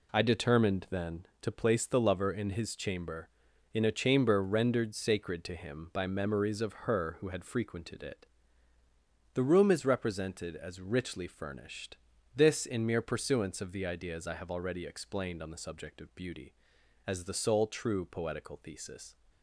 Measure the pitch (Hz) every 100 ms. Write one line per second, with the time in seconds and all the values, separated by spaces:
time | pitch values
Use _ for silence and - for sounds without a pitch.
0 | _ 107 110 113 - 120 107 95 - 92
1 | 82 82 - _ - - 117 113 - 127
2 | 110 92 98 92 101 95 107 - - 92
3 | 85 80 - _ _ _ _ 110 110 -
4 | 127 139 117 101 95 107 120 120 113 -
5 | - 104 - 87 - 85 80 73 82 95
6 | 95 98 101 104 104 104 110 - - 104
7 | 80 80 95 90 - 123 107 87 - -
8 | 71 - - _ _ _ _ _ _ _
9 | _ _ _ 127 131 180 202 170 135 127
10 | 117 95 95 - 87 78 85 90 92 127
11 | 123 - 90 - 78 67 69 - - -
12 | _ _ _ 127 156 151 - 120 113 117
13 | - 120 - 131 98 - 95 95 92 87
14 | 90 82 82 82 90 90 90 90 80 -
15 | - 101 92 85 80 80 - 78 76 -
16 | 80 - 90 80 67 _ _ _ _ _
17 | - 92 90 92 - 107 110 - 120 98
18 | 87 90 82 76 - 71 - 73 - 62
19 | - _ _ _